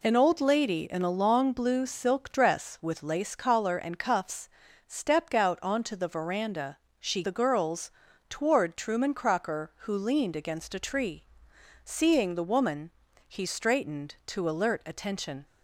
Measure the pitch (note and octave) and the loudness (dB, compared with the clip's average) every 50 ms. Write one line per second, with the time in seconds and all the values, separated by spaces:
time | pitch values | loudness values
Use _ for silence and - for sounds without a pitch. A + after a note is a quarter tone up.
0 | - A3+ A3+ A#3+ C4 D#4+ E4+ - C#4 C4+ C#4+ D4+ D4 A3+ F3 D#3+ E3 E3+ F3+ F3+ | 2 4 6 6 6 6 6 4 4 4 4 4 4 2 0 -2 -2 -4 -2 0
1 | F3+ F3 F3+ F#3 G3 G#3+ A#3 B3 C4+ C4+ B3 - A#3+ B3 B3+ B3+ C4 B3 - - | 0 0 0 2 4 4 4 4 4 2 0 0 0 0 2 0 -2 -4 -6 -2
2 | - A#3+ C4 C4+ C4+ - - C4+ B3 G3+ D3+ - - - - - - E3 D#3+ - | 0 0 0 0 _ -4 2 4 4 4 4 2 -4 -14 -14 -8 -6 -6 -4 -4
3 | - D3+ D#3+ F3 G#3 - - - - B3+ A#3 A3+ G#3+ F#3 F3 - - E3 E3+ _ | -4 -4 -4 -4 -4 -6 -10 -4 0 2 2 4 2 0 -2 -2 -4 -6 -8 _
4 | - B3 B3 G3 F3+ - - - - _ _ _ - - - _ _ _ - - | 0 0 0 0 0 -4 -12 -12 -14 _ _ _ -20 -20 -20 _ _ _ -14 -6
5 | - - D4 E4 D#4+ - - A3+ G3+ F#3 F3 - - F#3 G#3 A#3 A3+ - A3 F3+ | 0 2 2 2 2 2 2 2 2 2 0 0 -2 -2 -2 -2 -2 -6 -4 -4
6 | F3+ E3 - E3 D#3+ E3 F#3 G#3 A3 A3 G3 D#3+ C#3+ C#3 D3 _ _ _ _ _ | -6 -4 -4 -4 -4 -4 -4 -4 -4 -4 -4 -6 -6 -8 -10 _ _ _ _ _
7 | - - - G3 E3 F#3+ F3+ - A#3+ C4 C4 G#3+ E3 D#3 E3+ E3+ - - _ _ | -6 -4 -4 -2 -2 -4 -2 0 2 2 2 2 0 -2 -4 -6 -8 -12 _ _
8 | _ _ _ _ _ _ - - C#4+ D#4 D#4+ B3 F3+ E3 E3 - - - A3 A#3 | _ _ _ _ _ _ -8 -2 2 4 4 4 4 2 -4 -8 -6 -4 -2 0
9 | C4 C#4+ C4+ - - A#3 F#3 F3+ - - D#3 D3+ D#3 - _ _ - - G#3 G3 | 0 0 -2 0 0 2 2 2 0 -4 -4 -4 -6 -8 _ _ -6 -4 -4 -2
10 | G3 A3+ C#4 D4+ B3+ F3+ D#3+ D#3 - E3+ D#3 D#3+ - - - F#3 - - - C#4 | 0 0 0 2 0 0 -2 -4 -4 -4 -6 -6 -6 -8 -8 -8 -6 -4 -2 -2
11 | B3+ F#3+ D3+ D#3 _ _ - - - _ _ - - - - - _ - - - | -2 -4 -6 -10 _ _ -20 -20 -20 _ _ -20 -20 -20 -20 -20 _ -12 -4 2
12 | D#4 E4 E4 C#4 G#3 F3+ F3 F3 E3+ F3 A3 C4+ C4+ F#3 D3 D3 D3+ E3+ _ _ | 4 4 6 4 4 2 0 -2 -2 2 2 2 2 2 -2 -4 -8 -14 _ _
13 | _ _ _ - _ _ - - F#3+ E3+ - - - A3+ B3 C#4+ - - D3+ C#3+ | _ _ _ -20 _ _ -8 -6 -6 -6 -6 -2 2 2 2 2 0 -4 -8 -8
14 | C#3+ C#3+ - _ _ - - G3+ F3 E3 D#3 D#3+ G3+ A#3 G#3+ - _ D#3+ - - | -8 -10 -14 _ _ -10 -6 -2 -2 -2 0 0 0 0 0 -2 _ -12 -14 -8
15 | - G#3 G3 - - F3 C#3 C3+ C#3+ _ _ _ | -6 -6 -6 -6 -6 -8 -8 -10 -12 _ _ _